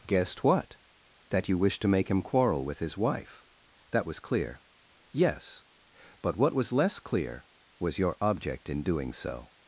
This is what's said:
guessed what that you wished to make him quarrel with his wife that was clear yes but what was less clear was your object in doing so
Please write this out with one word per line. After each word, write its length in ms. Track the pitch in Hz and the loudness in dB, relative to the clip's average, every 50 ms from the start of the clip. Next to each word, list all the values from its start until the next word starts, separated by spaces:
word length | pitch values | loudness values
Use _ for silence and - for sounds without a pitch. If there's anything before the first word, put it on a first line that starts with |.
| - | 0
guessed 360 | - 98 92 90 - - - - | 2 2 2 2 0 -4 0 2
what 340 | 139 180 185 - - - - - - - - - - - - - - | 4 4 2 0 -6 -16 -20 -20 -20 -20 -20 -20 -20 -20 -20 -8 -2
that 180 | - 95 90 | -2 0 2
you 120 | - 95 87 | 2 2 4
wished 240 | 95 98 - - - | 4 2 2 2 2
to 100 | 101 98 | 4 4
make 160 | 95 95 - | 4 4 2
him 140 | 95 95 87 | 2 0 0
quarrel 420 | - - 131 127 113 82 69 67 | 2 2 2 4 4 2 0 -2
with 140 | 71 73 - | -4 -4 -4
his 180 | 85 80 - | -6 -6 -2
wife 480 | 95 104 135 - 117 - - - - - - - - - - - - - - | -2 -2 -2 -2 -4 -8 -12 -20 -20 -20 -20 -20 -20 -20 -20 -20 -20 -12 -4
that 140 | - 117 87 | -2 -2 -2
was 140 | 82 80 - | -2 -8 -10
clear 420 | - - 135 101 73 57 60 - - - - - - - - - - - | -6 -2 -2 -2 -2 -2 -8 -14 -20 -20 -20 -20 -20 -20 -20 -20 -20 -8
yes 520 | - 139 175 143 71 - - - - - - - - - - - - - - - - - | 0 2 2 2 0 -4 -12 -16 -16 -18 -20 -20 -20 -20 -20 -20 -20 -20 -20 -20 -18 -4
but 160 | - 92 78 | -2 -2 2
what 180 | 90 127 165 - | 2 2 2 2
was 160 | 135 120 - | 0 -2 0
less 280 | 123 131 160 202 - - | 2 2 2 0 -2 -6
clear 480 | - - - 98 71 60 60 62 - - - - - - - - | -6 -2 -2 -2 -2 -2 -6 -10 -14 -20 -20 -20 -20 -20 -8 -4
was 200 | 85 85 73 - | -4 -2 0 2
your 160 | 92 87 - - | 0 0 0 0
object 480 | 101 107 104 82 - 80 65 - - - | 0 0 0 -2 -4 -6 -6 -6 -6 -6
in 120 | 69 73 | -4 -2
doing 300 | 73 95 85 76 65 64 | 0 0 0 0 -2 -4
so 400 | 57 - - 65 60 60 60 - - - - | -8 -8 -8 -8 -8 -8 -12 -16 -20 -20 -20